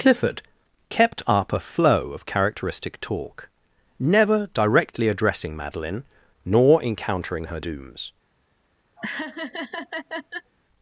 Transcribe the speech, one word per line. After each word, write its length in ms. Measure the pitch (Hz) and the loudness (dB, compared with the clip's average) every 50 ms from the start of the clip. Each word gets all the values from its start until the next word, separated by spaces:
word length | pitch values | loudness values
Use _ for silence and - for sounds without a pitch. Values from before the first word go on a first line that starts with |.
Clifford 400 | - 262 247 - - 104 - - - _ _ _ _ _ _ _ _ _ | 6 4 4 4 2 -2 -2 -6 -16 _ _ _ _ _ _ _ _ _
kept 320 | - - 233 233 - - - | 2 2 2 2 2 -4 0
up 260 | - 107 101 95 - - | 2 2 2 2 0 -4
a 60 | 95 | -4
flow 500 | - - - - 170 151 113 85 65 69 | -4 -6 -2 2 4 4 4 4 0 -4
of 140 | 71 73 - | -8 -12 -12
characteristic 760 | - - 98 98 104 - - - 87 - - - - - - | -4 0 2 2 2 0 -2 -6 -6 -6 -6 -8 -8 -10 -10
talk, 500 | - - 104 85 85 - _ - - _ _ _ _ _ _ _ _ _ _ _ | -6 -6 -6 -6 -6 -10 _ -20 -20 _ _ _ _ _ _ _ _ _ _ _
never 500 | 127 147 190 214 214 202 214 214 208 180 _ | 0 4 4 4 4 4 2 0 -2 -4 _
directly 520 | - 107 104 113 160 165 - _ - 117 | 0 2 4 4 2 2 0 _ 0 0
addressing 480 | 110 101 - 107 104 - - - 80 78 | 0 0 2 0 0 0 0 -6 -6 -8
Madeline, 500 | 78 73 71 - 82 78 80 92 117 139 _ _ _ _ _ _ _ _ | -8 -10 -8 -8 -6 -6 -6 -6 -8 -10 _ _ _ _ _ _ _ _
nor 400 | 90 98 117 127 139 156 156 - | 2 4 6 8 8 6 6 4
encountering 640 | 120 107 - - - 101 90 82 - 90 80 82 | -4 -6 -4 -4 -4 -4 -4 -4 -6 -6 -8 -6
her 140 | 78 85 | -8 -8
dooms. 560 | 80 78 87 78 69 67 65 57 - - - _ _ _ _ _ _ _ _ _ _ _ _ _ _ _ _ _ _ - - - - 311 285 - 320 320 254 - 330 302 - - 339 294 _ - 320 277 _ 320 - - _ - 359 _ _ _ _ _ _ _ _ | -8 -8 -8 -10 -10 -12 -16 -14 -14 -14 -14 _ _ _ _ _ _ _ _ _ _ _ _ _ _ _ _ _ _ -10 -10 -8 -8 -10 -10 -8 -10 -10 -8 -8 -10 -10 -8 -10 -12 -12 _ -10 -12 -10 _ -10 -12 -10 _ -14 -14 _ _ _ _ _ _ _ _